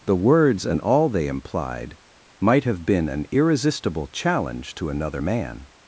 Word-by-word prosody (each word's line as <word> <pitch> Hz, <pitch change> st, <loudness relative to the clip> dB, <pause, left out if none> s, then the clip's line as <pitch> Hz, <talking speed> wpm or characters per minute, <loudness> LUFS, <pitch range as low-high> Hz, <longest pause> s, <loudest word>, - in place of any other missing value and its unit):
The 100 Hz, -, +3 dB
words 125 Hz, -, +4 dB
and -, -, 0 dB
all 155 Hz, +2 st, +3 dB
they 80 Hz, -, -1 dB
implied 65 Hz, -2 st, -7 dB, 0.4 s
might 120 Hz, +8 st, +4 dB
have 105 Hz, -10 st, -3 dB
been 85 Hz, -5 st, +1 dB
an 75 Hz, +1 st, -5 dB
irresistible 145 Hz, -, +1 dB
challenge 60 Hz, -1 st, -3 dB
to 80 Hz, -, -6 dB
another 75 Hz, +1 st, -5 dB
man. -, -, -5 dB
90 Hz, 155 wpm, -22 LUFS, -, 0.4 s, words